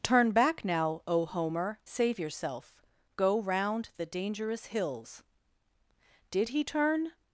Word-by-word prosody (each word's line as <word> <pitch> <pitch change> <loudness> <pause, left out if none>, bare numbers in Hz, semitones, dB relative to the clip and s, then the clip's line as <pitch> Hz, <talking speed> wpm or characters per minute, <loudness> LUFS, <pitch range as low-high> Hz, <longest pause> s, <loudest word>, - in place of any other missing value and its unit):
Turn 240 -2 +6
back 245 +5 +4
now, 160 -3 0
O 170 -1 +2
Homer, 170 +5 -3
save 240 -2 +1
yourself; 155 -4 -7 0.3
go 195 +3 +4
round 205 +3 -1
the 170 - -5
dangerous 210 +6 -4
hills. 150 - -5 1.1
Did 205 +5 +1
he 295 +3 +1
turn? 310 +2 +1
205 Hz, 125 wpm, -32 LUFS, 170-235 Hz, 1.1 s, Turn